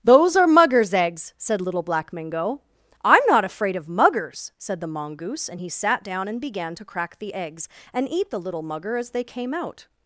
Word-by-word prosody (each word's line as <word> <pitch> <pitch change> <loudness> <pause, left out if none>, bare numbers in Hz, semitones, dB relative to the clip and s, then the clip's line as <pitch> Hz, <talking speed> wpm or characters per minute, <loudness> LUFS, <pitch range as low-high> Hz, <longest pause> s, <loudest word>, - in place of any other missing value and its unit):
"Those 300 +10 +8
are 370 -2 +7
Mugger's 260 - +7
eggs," 170 -2 -1
said 215 -3 -2
Little 180 -1 -3
Black 160 0 -3
Mingo. 165 - -5 0.4
"I'm - - +9
not 230 - +6
afraid 190 0 -3
of 170 -4 -7
Muggers!" 235 - +1
said 195 -5 -7
the 170 - -6
Mongoose; 160 - -7
and 175 0 -12
he 180 0 -9
sat 210 +9 -1
down 190 +1 -5
and 235 +3 -6
began 180 - -7
to 215 - -15
crack 175 -3 -7
the 210 -2 -10
eggs, 165 -4 -8 0.3
and 255 +2 -1
eat 355 +8 -3
the 215 - -5
little 175 -3 -7
mugger 155 +9 -6
as 240 0 -5
they 245 0 -4
came 245 +3 -7
out. 345 - -8
195 Hz, 210 wpm, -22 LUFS, 170-245 Hz, 0.4 s, I'm